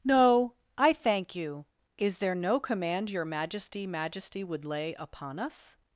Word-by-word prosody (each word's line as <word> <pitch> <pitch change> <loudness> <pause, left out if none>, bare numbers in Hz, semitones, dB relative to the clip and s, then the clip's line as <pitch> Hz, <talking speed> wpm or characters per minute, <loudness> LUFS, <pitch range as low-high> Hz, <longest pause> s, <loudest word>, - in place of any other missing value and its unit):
"No, 245 -2 +7 0.2
I 295 +4 +8
thank 210 - 0
you." 150 -4 -7 0.3
"Is 205 -3 0
there 190 -2 +1
no 185 +8 +2
command 195 -4 -2
Your 180 -4 -1
Majesty 160 +6 -5
Majesty 190 +3 -5
would 155 -5 -6
lay 150 +2 -4
upon 145 -2 -11
us?" 295 - -8
185 Hz, 150 wpm, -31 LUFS, 160-220 Hz, 0.3 s, I